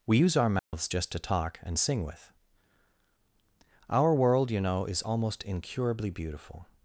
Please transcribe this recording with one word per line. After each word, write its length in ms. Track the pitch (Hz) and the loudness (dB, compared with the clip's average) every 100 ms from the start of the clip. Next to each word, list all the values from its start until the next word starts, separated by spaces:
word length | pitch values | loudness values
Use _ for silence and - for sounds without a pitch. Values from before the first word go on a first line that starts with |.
| - | 4
We 100 | 110 | 4
use 200 | 175 151 | 6 4
our 120 | 117 | 2
mouths 400 | 95 _ 80 - | 2 _ -10 -4
just 240 | 92 - | -4 -4
to 60 | 85 | -8
talk 400 | - 92 82 - | -2 -2 -2 -8
and 140 | - 82 | -6 -4
sing 280 | - 127 | -2 -2
with. 280 | 78 - - _ _ _ _ _ _ _ _ _ _ _ _ _ _ _ - | -4 -10 -20 _ _ _ _ _ _ _ _ _ _ _ _ _ _ _ -2
Our 240 | 117 160 | 2 4
world, 360 | 147 123 127 131 | 4 4 4 2
you 100 | 107 | 0
know, 240 | 95 92 | 0 0
is 180 | 98 92 | -2 -4
almost 440 | 107 113 110 - | -2 -2 -2 -4
incurably 640 | 107 90 - - 123 113 107 | -6 -6 -6 -4 -2 -2 -6
beautiful. 560 | 87 80 73 - 85 - _ | -6 -8 -8 -14 -18 -18 _